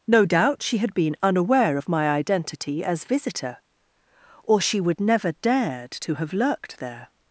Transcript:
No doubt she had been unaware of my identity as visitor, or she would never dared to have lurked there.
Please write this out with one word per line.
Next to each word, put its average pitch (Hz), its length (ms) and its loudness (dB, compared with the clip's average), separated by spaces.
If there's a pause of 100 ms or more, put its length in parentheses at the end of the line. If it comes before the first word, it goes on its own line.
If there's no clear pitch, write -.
No 220 180 6
doubt 180 380 2
she - 140 -2
had 208 160 -2
been - 280 0
unaware 185 560 2
of 143 140 -4
my 156 200 2
identity 151 760 -2
as 175 220 -4
visitor, 202 540 -4 (840)
or 214 180 4
she - 180 -2
would 175 220 0
never 220 400 2
dared 185 500 -2
to - 240 -6
have 156 180 -6
lurked 240 440 -4
there. 120 320 -12 (220)